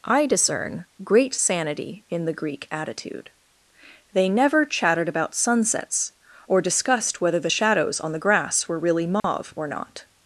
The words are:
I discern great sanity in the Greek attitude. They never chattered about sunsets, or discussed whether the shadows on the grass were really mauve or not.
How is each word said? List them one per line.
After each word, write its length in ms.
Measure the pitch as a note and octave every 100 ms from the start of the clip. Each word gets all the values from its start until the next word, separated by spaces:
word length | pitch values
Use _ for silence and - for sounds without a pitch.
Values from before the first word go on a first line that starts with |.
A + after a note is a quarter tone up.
I 220 | - C#4+
discern 600 | D4 F#3 - - - - - -
great 320 | F#3+ G#3+ C4+
sanity 680 | - - F3+ D#3 D3+ - F#3 _
in 160 | E3+
the 80 | E3
Greek 340 | D#3 D#3 C#3 -
attitude. 580 | D#3 D3+ A2+ - - - _ _ _ _ _ - - _
They 160 | F#3+ F#3+
never 360 | G3+ C#4 D#4
chattered 420 | D4 - F3 E3 E3+
about 280 | D#3+ D#3
sunsets, 760 | - - A#3 A3 - - - - _ _ - -
or 140 | F#3+
discussed 600 | F3+ - - B3 - -
whether 200 | F3 E3+
the 100 | D#3+
shadows 500 | - A3 G3 D3+ -
on 140 | D#3+
the 60 | D#3
grass 500 | F#3+ G3+ D3+ - -
were 100 | E3
really 280 | E3+ E3 E3+
mauve 460 | G3+ F#3 - - -
or 100 | D3+
not. 380 | - - - - _